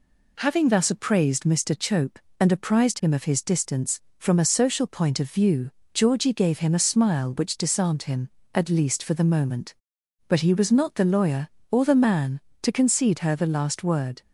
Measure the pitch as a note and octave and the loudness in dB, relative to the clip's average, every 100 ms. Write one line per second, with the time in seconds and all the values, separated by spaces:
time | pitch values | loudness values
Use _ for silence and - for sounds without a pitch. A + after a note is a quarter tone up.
0 | _ _ _ - C#4 E4+ D4 G3+ - F3+ | _ _ _ -6 -2 2 2 2 0 -4
1 | - G3+ D3 C3+ D#3 D#3+ - D#3 - G3 | 0 2 2 0 0 0 -2 -4 -2 -2
2 | C3+ - _ _ F#3 F3+ - G#3+ A#3+ - | -2 -6 _ _ 2 2 0 0 2 0
3 | E3+ C#3+ - C#3 - F3+ - C3+ B2+ - | 0 0 -2 -4 -2 -4 -2 -4 -4 -8
4 | _ _ - F3 D#3+ - B3+ - B3+ - | _ _ 0 2 2 2 0 0 -6 -2
5 | D#3+ C3+ C#3 - G3+ C#3 B2+ _ _ - | -2 0 -4 0 0 0 -4 _ _ 0
6 | A3 B3+ C4+ A3 F3+ D#3 E3 F3 - A3+ | 2 2 -2 0 0 0 0 0 0 2
7 | A3+ D3+ C3 B2+ A2+ - E3 - F3+ D3+ | 2 0 -2 -4 -6 -4 -4 0 0 -2
8 | - C3 B2+ - - F#3+ E3+ E3 C#3+ - | -4 -6 -6 -12 -4 -4 0 0 0 -4
9 | - D#3+ E3+ D#3+ C3+ A#2+ - _ _ _ | -4 0 2 2 -2 -4 -10 _ _ _
10 | _ _ _ E3+ E3 F#3 G3+ A#3+ D#4+ - | _ _ _ 0 2 2 2 2 0 0
11 | F#3 G3 F3+ C#3 D3+ - _ A#3 C4+ C4+ | 0 2 0 -2 -6 -14 _ 0 2 4
12 | A#3+ F3+ C3+ C#3 _ _ - A#3+ B3+ - | 4 2 -2 -6 _ _ -4 0 0 2
13 | B3 F3 D#3+ D3+ D#3+ D3+ D3 - F3 D#3 | 0 0 -2 -2 -2 -2 -4 -4 -2 -2
14 | C3 B2 _ | -4 -8 _